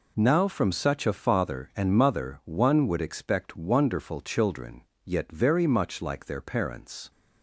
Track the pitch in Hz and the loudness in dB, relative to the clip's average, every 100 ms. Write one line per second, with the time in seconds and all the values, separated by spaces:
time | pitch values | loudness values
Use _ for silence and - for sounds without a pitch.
0 | _ - 110 156 196 - 107 - 143 143 | _ 2 4 4 2 0 0 2 0 0
1 | 113 98 - 98 90 65 67 - 95 104 | -2 0 2 2 0 -4 -8 -2 2 4
2 | 139 90 65 69 - 82 127 151 127 85 | 4 2 -6 -10 -8 0 4 4 2 0
3 | 78 - - 98 - - 82 127 147 87 | -2 -8 -4 -4 -4 -10 0 2 2 -2
4 | - 73 - - 107 73 58 60 _ _ | -4 -10 -4 0 0 -2 -12 -16 _ _
5 | - 87 - 78 123 170 170 113 87 - | -4 -4 -4 0 2 2 2 2 0 -6
6 | 80 71 - 69 - 123 78 58 55 - | -8 -8 -8 -10 -6 -4 -4 -8 -14 -16
7 | - _ _ _ | -16 _ _ _